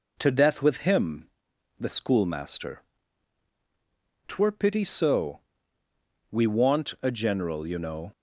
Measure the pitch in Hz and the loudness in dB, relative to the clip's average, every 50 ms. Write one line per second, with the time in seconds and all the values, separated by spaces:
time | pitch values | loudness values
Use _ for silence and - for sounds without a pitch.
0 | _ _ _ _ - 143 135 127 143 151 - - 139 147 127 - - 175 202 160 | _ _ _ _ 0 0 4 4 4 4 2 2 0 0 0 2 0 2 2 2
1 | 101 80 76 73 78 _ _ _ _ _ _ _ _ _ _ _ 107 107 - - | 0 -2 -4 -10 -14 _ _ _ _ _ _ _ _ _ _ _ -6 -4 -4 -4
2 | _ - 131 113 98 87 80 71 71 - - - - 67 65 - _ _ _ _ | _ 2 2 2 2 2 -2 -6 -8 -10 -12 -10 -10 -10 -10 -12 _ _ _ _
3 | _ _ _ _ _ _ _ _ _ _ _ _ _ _ _ _ _ _ _ _ | _ _ _ _ _ _ _ _ _ _ _ _ _ _ _ _ _ _ _ _
4 | _ _ _ _ _ - - - 202 214 208 _ - 208 208 220 202 - - - | _ _ _ _ _ -12 -2 0 0 0 0 _ 0 0 2 0 -2 -2 0 0
5 | 165 151 131 101 82 73 71 - _ _ _ _ _ _ _ _ _ _ _ _ | 2 2 2 2 0 -4 -8 -12 _ _ _ _ _ _ _ _ _ _ _ _
6 | _ _ _ _ _ _ - 113 117 107 104 110 123 131 143 156 147 - - _ | _ _ _ _ _ _ 0 2 2 2 4 4 4 4 4 2 -2 -6 -8 _
7 | - 131 123 104 110 107 101 98 90 82 80 78 78 82 87 85 82 80 80 80 | -4 -4 -2 0 -2 0 0 0 -2 -4 -4 -6 -4 -6 -6 -4 -4 -6 -6 -8
8 | 82 92 - _ | -10 -12 -14 _